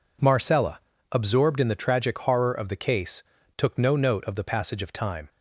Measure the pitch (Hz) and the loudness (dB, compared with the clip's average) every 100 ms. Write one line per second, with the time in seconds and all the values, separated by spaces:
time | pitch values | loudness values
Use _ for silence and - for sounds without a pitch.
0 | _ _ 135 131 - 151 90 - _ _ | _ _ 2 4 2 2 2 -6 _ _
1 | _ 120 104 123 151 143 120 104 - 127 | _ -2 2 4 4 2 0 0 0 0
2 | 120 - - 123 123 - 101 98 - 113 | 0 -2 0 2 2 -2 -6 -6 -2 -2
3 | 87 - _ _ _ - - - 127 147 | -2 -6 _ _ _ -4 -2 2 2 2
4 | 135 101 - 101 98 113 95 101 95 - | 2 0 -2 -6 -4 -4 -4 -6 -8 -6
5 | 107 82 76 _ | -6 -6 -12 _